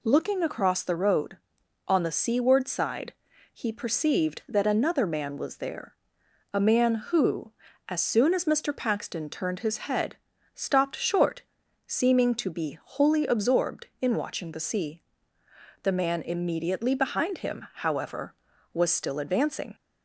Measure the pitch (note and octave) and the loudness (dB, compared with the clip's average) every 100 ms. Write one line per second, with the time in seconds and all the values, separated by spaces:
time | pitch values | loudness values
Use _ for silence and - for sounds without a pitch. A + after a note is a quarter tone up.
0 | A3 C#4+ D#4+ G4 E4+ - F#3+ F3+ - E3+ | 4 4 4 0 -2 2 0 0 -2 0
1 | G3+ F3 - - _ _ _ _ - F#3+ | 2 2 0 -14 _ _ _ _ 0 0
2 | E3 - - A#3+ A#3+ C4 C4 - D3 B2 | 2 -2 -2 0 4 4 2 -4 -4 -4
3 | - _ _ _ _ - A#3 A3 A#3 - | -10 _ _ _ _ -8 -6 -4 -6 -2
4 | D#4 A#3 D#3 - - G#3 G#3 G#3 D4 D#4+ | 2 2 2 -2 -2 0 2 2 2 0
5 | F#3+ D#3 C#3+ C#3+ C#3 - C3 D#3+ - _ | 0 -2 -4 -6 -8 -6 -8 -8 -14 _
6 | _ _ _ _ _ G3 G3+ A#3 A#3 A3+ | _ _ _ _ _ 0 4 4 2 0
7 | - E4+ A3 - - _ - _ - - | 0 2 2 0 -8 _ -20 _ -8 -6
8 | - A3 D4 F#4 - D4+ - C#4 A#3 G#3 | 2 4 4 2 2 0 -2 -4 -2 -2
9 | - E3 D3+ - F3+ F#3 G#3+ G#3+ - A#3 | -4 -8 -6 -4 -4 -2 -4 -4 -4 -2
10 | - - _ _ _ - - C4+ C4+ - | -2 -6 _ _ _ -14 2 2 2 -2
11 | - G4 D4 - _ _ _ _ - - | 0 4 2 2 _ _ _ _ -12 0
12 | B3+ B3+ B3 A#3+ F3+ E3 D#3 D#3+ _ - | 4 4 2 0 -4 -4 -6 -8 _ 2
13 | D4 D#4 D4+ A3+ G3+ B3+ - - - _ | 2 4 2 0 2 2 2 -8 -18 _
14 | B3+ F#3 C3+ - E3+ D#3+ - G#3+ D3+ E3 | -2 0 -2 -8 -8 -8 -4 -4 -4 -8
15 | _ _ _ _ _ - - _ G3 F#3 | _ _ _ _ _ -20 -20 _ -2 0
16 | E3+ E3+ - F3 F3 E3 E3+ F#3 A#3 C4+ | 0 -2 -2 -2 -2 0 -2 0 0 0
17 | C4+ F#3+ E4+ F4+ - - A#2 - E3 C#3+ | 0 0 -2 -2 -6 -6 -12 -4 -2 -2
18 | C#3+ D3+ - _ _ _ _ E3 E3+ - | -4 -8 -10 _ _ _ _ 0 0 0
19 | - C#3 C#3+ G3 D4 - - - _ _ | -4 -4 -2 0 0 -2 -10 -12 _ _